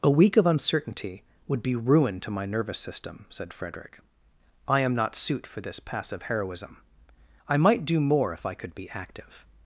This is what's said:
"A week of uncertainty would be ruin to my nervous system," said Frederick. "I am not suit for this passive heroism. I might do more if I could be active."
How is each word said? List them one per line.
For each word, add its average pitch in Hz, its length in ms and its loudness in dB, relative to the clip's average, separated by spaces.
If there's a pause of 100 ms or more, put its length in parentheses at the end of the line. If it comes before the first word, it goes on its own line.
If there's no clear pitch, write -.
"A 151 60 6
week 165 260 6
of 185 120 6
uncertainty 139 760 -2 (240)
would 131 140 -2
be 127 140 0
ruin 120 460 4
to - 100 -8
my 98 160 -4
nervous 107 320 -4
system," - 500 -12
said 87 240 -10
Frederick. 82 460 -12 (680)
"I 135 120 2
am 127 160 0
not 113 200 -2
suit - 300 -2
for - 160 -14
this 95 180 -8
passive - 440 -8
heroism. 95 540 -6 (720)
I 147 100 2
might 180 280 4
do 165 140 2
more 139 340 2
if - 120 -12
I 95 100 -4
could - 180 -12
be 92 160 -10
active." - 560 -14 (200)